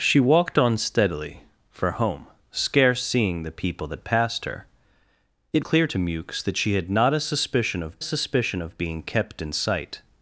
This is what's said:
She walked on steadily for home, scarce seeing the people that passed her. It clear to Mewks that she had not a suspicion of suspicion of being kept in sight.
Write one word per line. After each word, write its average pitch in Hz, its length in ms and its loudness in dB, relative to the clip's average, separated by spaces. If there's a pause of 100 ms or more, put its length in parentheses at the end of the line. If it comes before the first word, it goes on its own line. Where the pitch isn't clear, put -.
She - 180 4
walked 156 380 4
on 117 220 4
steadily 80 600 0 (280)
for - 220 -2
home, 90 340 -2 (240)
scarce 131 540 2
seeing 92 400 0
the 80 80 -6
people 85 340 -4
that 78 180 -8
passed 117 420 0
her. - 200 -8 (880)
It 151 100 2
clear 160 260 2
to 127 140 -2
Mewks 82 460 -2
that 98 120 -2
she 101 200 0
had 90 140 -2
not 117 240 4
a 156 60 0
suspicion - 640 -2
of 82 200 -10
suspicion - 600 -2
of 85 180 -8
being 80 240 -4
kept - 400 -4
in 76 100 -4
sight. 80 520 -4 (180)